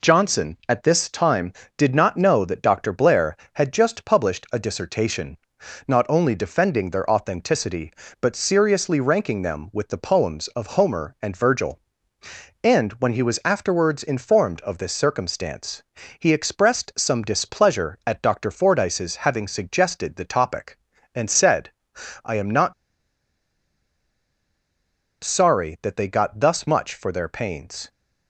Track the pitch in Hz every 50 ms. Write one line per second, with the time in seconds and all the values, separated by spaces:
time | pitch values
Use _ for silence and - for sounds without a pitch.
0 | - 165 160 175 208 - - - 80 76 - _ _ - 120 - - 151 170 170
1 | - - - - 175 160 131 95 87 90 - - - _ _ - 147 135 127 147
2 | 165 214 - 170 185 196 160 110 95 87 92 - - 107 98 - - 107 92 -
3 | 131 170 143 95 80 76 - _ - _ _ - 147 135 - - 226 226 - -
4 | _ - 220 190 120 95 90 - - _ - 117 101 110 - - 92 - - 113
5 | 110 110 - - 80 69 78 _ _ _ _ _ - - - - - - 135 120
6 | - - 151 165 175 139 110 92 107 - - - 180 202 147 113 92 92 87 95
7 | - - 110 107 - - 95 87 - - 160 - - 104 90 85 78 - _ -
8 | - - - _ - 123 - - - - 190 196 208 214 202 180 - - 175 143
9 | 127 135 160 208 214 - 113 101 90 87 78 73 78 92 - 104 101 _ - 92
10 | - - 190 185 127 87 80 76 - - _ 120 110 - - 185 202 175 107 82
11 | 78 - _ _ - 104 95 - 120 127 135 - 101 69 67 _ _ _ _ _
12 | _ _ _ _ - - - - - - _ _ - 226 254 170 113 104 - -
13 | 131 123 113 123 127 117 110 - - 165 202 196 - 202 180 170 165 156 151 143
14 | - - 139 131 - - 214 220 160 98 85 82 - 101 95 90 95 90 - -
15 | - 147 - - 92 87 - - 92 80 67 - - - - - _ _ _ -
16 | - - - _ - 165 156 151 - - - - 202 226 247 - - - _ -
17 | - - 135 117 104 113 104 - - _ - - 208 202 143 104 82 73 - _
18 | _ 117 110 - - 117 104 - - 107 - - 180 196 185 135 98 87 - -
19 | 92 87 - - - 147 127 113 104 101 - - 95 90 - - 185 175 - _
20 | 92 78 - - 90 _ - 127 123 - - - - - - _ _ _ _ _
21 | _ _ _ 127 113 - - - 190 180 110 78 - - _ _ _ _ _ -
22 | - - - - _ - 113 104 98 101 107 139 175 175 - _ _ _ _ _
23 | _ _ _ _ _ _ _ _ _ _ _ _ _ _ _ _ _ _ _ _
24 | _ _ _ _ _ _ _ _ _ _ _ _ _ _ _ _ _ _ _ _
25 | _ _ _ _ - - - - 185 175 143 98 85 78 85 _ - 104 - -
26 | 101 95 - 110 104 - - 104 135 156 170 - - 147 156 123 - - - -
27 | - 101 85 90 85 80 - - 123 98 87 - - - - - - - _ _
28 | _ _ _ _ _